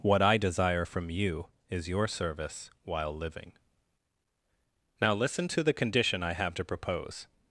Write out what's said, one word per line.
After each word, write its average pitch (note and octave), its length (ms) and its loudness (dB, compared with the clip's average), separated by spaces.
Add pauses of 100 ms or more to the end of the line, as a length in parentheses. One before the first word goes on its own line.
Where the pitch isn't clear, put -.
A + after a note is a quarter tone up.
What G2+ 220 6
I G#2+ 140 8
desire F2+ 480 2
from E2+ 260 -6
you E2+ 380 -2 (200)
is F2 180 -4
your G2 200 0
service D#2 640 -6 (140)
while D#2 300 -4
living. D#2+ 380 -8 (1500)
Now G#2+ 140 4
listen C3 360 0
to - 120 0
the D3+ 120 2
condition A2+ 500 2
I E2+ 100 0
have F2 220 -2
to F#2 100 -4
propose. - 600 -6 (240)